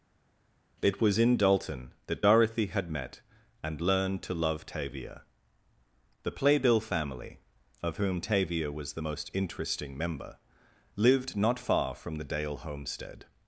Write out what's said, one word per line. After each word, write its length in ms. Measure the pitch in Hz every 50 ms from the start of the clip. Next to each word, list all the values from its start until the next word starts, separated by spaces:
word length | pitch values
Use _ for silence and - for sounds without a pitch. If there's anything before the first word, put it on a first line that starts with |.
| _ _ _ _ _ _ _ _ _ _ _ _ _ _ _ _
It 200 | - 101 98 -
was 180 | 117 104 98 107
in 160 | 117 120 123
Dalton 560 | 101 101 95 98 92 - - 76 65 64 64 - _ _
that 160 | - 82 -
Dorothy 460 | - 101 110 117 117 110 - - 107
had 240 | 90 87 107 90 85
met 320 | 78 73 65 67 - - _ _ _ _ _ _ _ _ -
and 160 | 78 80 71
learned 420 | 82 92 95 95 95 95 98 92 -
to 100 | - 92
love 320 | 82 80 80 80 76 -
Tavia. 560 | - - 80 73 67 62 67 60 53 52 - - _ _ _ _ _ _ _ _ _ _ _ _ _ _ _ _ _ _ _
The 100 | _ -
Playbill 480 | - - 135 143 147 143 127 123 117 110
family, 580 | 107 - 98 82 76 69 67 62 57 52 53 - _ _ _ _ _ _ _ _
of 140 | - 85 80
whom 240 | - 101 95 92 87
Tavia 500 | - - 110 98 95 80 85 82 78 73
was 220 | 73 76 73 71
the 100 | - 82
most 300 | 80 78 76 - - - -
interesting 600 | 98 95 87 - - 80 - - - 76 69 67
member, 420 | 69 82 87 80 69 - - - _ _ _ _ _ _ _ _ _ _ _ _
lived 400 | 98 107 123 135 131 127 - -
not 240 | 104 101 113 123 -
far 340 | - - 95 80 69 65 64
from 240 | - - 87 78
the 60 | 76 76
Dale 340 | 71 78 76 76 76 73
homestead. 680 | 69 71 76 73 71 69 - - - - 50 52 - - _ _ _ _